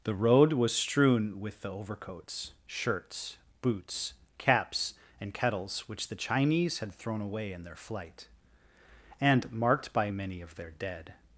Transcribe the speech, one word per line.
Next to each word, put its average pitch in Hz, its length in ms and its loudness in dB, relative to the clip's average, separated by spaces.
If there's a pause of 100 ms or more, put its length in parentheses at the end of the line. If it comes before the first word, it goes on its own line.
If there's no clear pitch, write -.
The 110 120 -2
road 127 380 8
was 120 200 2
strewn 113 640 2
with 101 220 -8
the 101 100 -6
overcoats, 98 800 -10 (140)
shirts, - 720 -6 (240)
boots, - 520 -4 (240)
caps - 560 2 (260)
and 101 140 -10
kettles 101 540 -2
which - 200 -10
the - 80 -10
Chinese 151 640 0
had 101 180 -8
thrown 110 240 -6
away 101 320 -6
in 87 100 -10
their 85 120 -14
flight; - 520 -12 (920)
and 135 320 4
marked 120 420 2
by 104 160 2
many 98 340 -6
of 85 140 -16
their - 160 -12
dead. 85 420 -10 (240)